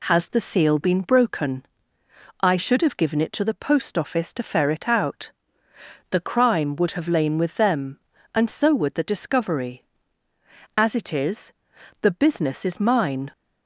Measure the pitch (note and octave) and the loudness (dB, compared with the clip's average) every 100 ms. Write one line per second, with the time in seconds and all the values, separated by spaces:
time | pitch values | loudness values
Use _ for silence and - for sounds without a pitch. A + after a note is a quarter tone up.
0 | - E3+ - A#3 - F#3 D#3 D3+ F3+ F#3 | 2 2 2 0 0 2 2 2 2 0
1 | F#3 B3+ A#3+ - C#3+ C3 _ _ _ _ | 2 2 2 -2 -4 -4 _ _ _ _
2 | _ - - _ F3+ F#3 - B3 D#4+ - | _ -20 -20 _ 0 0 0 2 0 0
3 | D#3 D3 D#3 - G#3 - - C#4+ - F3+ | -2 0 -2 -2 -4 -4 0 0 2 -4
4 | D3 E3+ E3+ - - E3+ C#3+ D3+ - A#3 | -2 -4 -4 -6 -2 0 0 0 0 0
5 | D3+ - - _ _ _ _ - - - | 0 -6 -16 _ _ _ _ -20 -20 -20
6 | _ F3 - A#3+ B3 F#3 D3 C#3+ F3 - | _ -4 -2 0 2 2 -2 0 -2 -2
7 | D#3+ E3 D#3 D#3 E3 - G#3 D3+ C3+ C#3 | -2 0 0 0 -2 0 0 0 -4 -12
8 | _ _ _ A3+ A3+ - D4 C#4 C#3+ - | _ _ _ -2 0 2 2 2 0 -2
9 | D#3+ G#3 - C4 G#3+ D3+ B2 B2+ _ _ | -2 -2 0 -2 0 -4 -4 -10 _ _
10 | _ _ _ _ _ - - - A3 A#3 | _ _ _ _ _ -20 -6 0 0 0
11 | - D3+ C#3+ G#3+ - _ _ _ - - | -2 -2 -2 -4 -10 _ _ _ -20 0
12 | G#3 F3 D4+ - C#3+ - F#3+ - G#3 B3 | 0 2 0 2 -4 -2 -6 -2 0 2
13 | E3 C3+ C#3 _ _ _ | 0 -4 -8 _ _ _